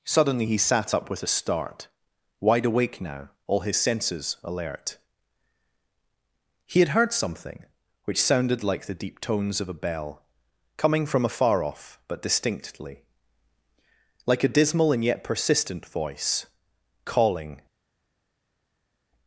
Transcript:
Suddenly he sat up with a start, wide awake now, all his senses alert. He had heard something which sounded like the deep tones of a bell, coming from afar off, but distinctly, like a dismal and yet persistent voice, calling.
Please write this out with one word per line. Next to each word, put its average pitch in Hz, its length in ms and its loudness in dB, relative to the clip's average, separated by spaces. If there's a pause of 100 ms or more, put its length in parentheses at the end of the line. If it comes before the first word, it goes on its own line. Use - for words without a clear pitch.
Suddenly 135 420 2
he 110 140 0
sat 107 380 2
up - 160 -2
with 95 120 -6
a - 40 -6
start, - 640 -4 (520)
wide 117 260 4
awake 120 340 0
now, 71 300 -10 (160)
all 98 140 2
his 95 200 -2
senses 107 640 -2
alert. 87 540 -8 (1700)
He - 140 2
had 165 100 6
heard 220 220 2
something - 520 -6 (400)
which - 180 -2
sounded 123 420 2
like 95 220 -2
the 98 80 -6
deep - 260 -8
tones 101 400 -2
of 95 80 -4
a 90 60 -8
bell, 78 480 -6 (540)
coming 156 300 2
from 123 200 2
afar 110 360 2
off, - 460 -8
but 85 140 -6
distinctly, - 800 -4 (1200)
like 123 180 4
a 131 40 4
dismal 151 440 4
and 117 120 2
yet - 200 0
persistent - 600 -2
voice, - 640 -6 (580)
calling. 85 560 0 (1700)